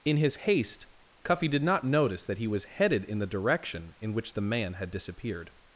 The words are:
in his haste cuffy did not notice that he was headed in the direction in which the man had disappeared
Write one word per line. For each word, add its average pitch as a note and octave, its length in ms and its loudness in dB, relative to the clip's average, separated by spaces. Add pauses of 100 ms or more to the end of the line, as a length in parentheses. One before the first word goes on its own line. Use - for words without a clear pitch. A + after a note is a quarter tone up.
in D3+ 140 2
his D3+ 200 2
haste - 500 0 (360)
cuffy E3+ 240 0
did C#3+ 160 2
not F3+ 220 2
notice C3 400 2
that G2+ 140 -2
he A2+ 80 -2
was G#2 180 0
headed A2 400 2
in G#2 140 -4
the G2+ 80 0
direction F#2+ 720 -2
in A2 140 -4
which A2 200 -4
the - 80 -2
man G#2 320 0
had F#2 160 -6
disappeared F2+ 640 -6 (240)